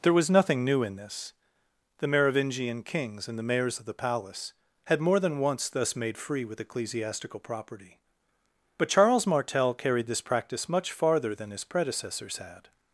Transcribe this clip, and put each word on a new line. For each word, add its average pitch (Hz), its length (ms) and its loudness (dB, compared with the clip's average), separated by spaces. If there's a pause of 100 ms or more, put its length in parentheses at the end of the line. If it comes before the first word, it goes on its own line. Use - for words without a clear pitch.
There 175 100 6
was 170 180 4
nothing 175 340 6
new 135 160 2
in 101 140 -4
this: - 380 -12 (640)
the 151 80 -2
Merovingian 135 760 2
kings 110 460 -6
and 117 100 -8
the 113 80 -6
mayors 123 340 -2
of 110 60 -18
the 110 80 -8
palace 117 600 -6 (320)
had 160 140 2
more 180 200 4
than 170 180 -2
once 139 320 -2
thus 127 260 -2
made 117 220 -4
free 139 260 -6
with 110 160 -10
ecclesiastical 110 800 -8
property; 107 600 -12 (800)
but 160 100 2
Charles 226 380 6
Martel 135 480 2
carried 120 320 0
this 117 160 -4
practice - 480 -4
much 175 240 -2
farther 147 420 0
than 104 140 -12
his 101 160 -12
predecessors 113 720 -6
had. 90 320 -18 (240)